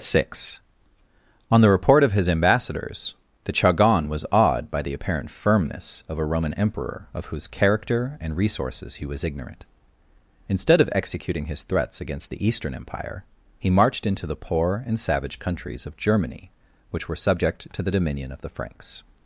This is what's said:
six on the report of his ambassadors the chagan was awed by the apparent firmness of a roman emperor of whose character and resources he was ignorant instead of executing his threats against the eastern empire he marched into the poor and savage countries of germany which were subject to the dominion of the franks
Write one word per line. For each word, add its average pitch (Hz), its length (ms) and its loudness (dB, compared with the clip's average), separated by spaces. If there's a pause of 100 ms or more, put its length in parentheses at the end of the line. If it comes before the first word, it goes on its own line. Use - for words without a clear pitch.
six - 600 0 (880)
on - 100 8
the 110 80 8
report 135 340 6
of 117 100 2
his 98 140 2
ambassadors 90 840 0 (300)
the - 80 -4
chagan 92 560 4
was 76 240 -4
awed 85 400 2
by 73 100 -2
the 69 120 -6
apparent 73 360 -4
firmness - 800 0
of 80 80 -4
a 78 80 0
roman 80 300 -2
emperor - 580 -4
of - 140 -8
whose 78 200 -6
character 117 720 0
and 80 160 -6
resources 80 600 -2
he - 100 -8
was 69 180 -4
ignorant 71 420 -8 (840)
instead 156 320 4
of 123 120 4
executing 82 520 -4
his 76 180 -6
threats - 380 -2
against 71 300 -8
the - 160 -2
eastern 78 260 -2
empire - 520 -10 (340)
he 98 100 0
marched 104 380 4
into 95 180 -2
the 76 100 -4
poor 90 520 -2
and 113 120 -2
savage 69 380 0
countries - 480 -6
of 71 120 -12
germany 101 540 0 (380)
which - 180 -6
were 82 80 -4
subject 85 580 0
to - 100 -6
the 90 80 -2
dominion 73 400 0
of 67 100 -12
the - 80 -10
franks - 540 -10 (220)